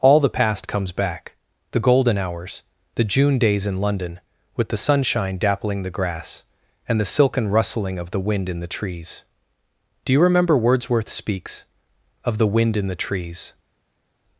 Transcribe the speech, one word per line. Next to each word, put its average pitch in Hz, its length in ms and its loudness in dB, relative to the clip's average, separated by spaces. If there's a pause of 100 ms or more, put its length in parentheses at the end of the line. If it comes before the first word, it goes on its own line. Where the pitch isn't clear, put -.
All 143 180 8
the 143 120 2
past 110 360 0
comes 98 240 -2
back; 87 440 -6 (380)
the 123 60 0
golden 123 380 4
hours; 87 460 -8 (320)
the 120 80 0
June 135 340 2
days 104 300 2
in 95 120 -2
London 92 400 -4 (360)
with 117 140 -2
the - 140 0
sunshine 117 540 0
dappling 101 460 -2
the 90 100 -6
grass 87 500 -6 (460)
and 110 100 2
the 104 60 0
silken 123 440 2
rustling 101 500 0
of 87 100 -8
the 101 100 -2
wind 98 300 -2
in 85 120 -4
the 85 60 -6
trees. 87 560 -6 (800)
Do - 80 0
you 135 80 4
remember 180 380 4
Wordsworth 120 500 2
speaks - 580 -6 (580)
'of 110 160 -2
the 110 80 4
wind 110 300 2
in 98 100 -2
the 95 80 -4
trees'? 87 580 -6 (880)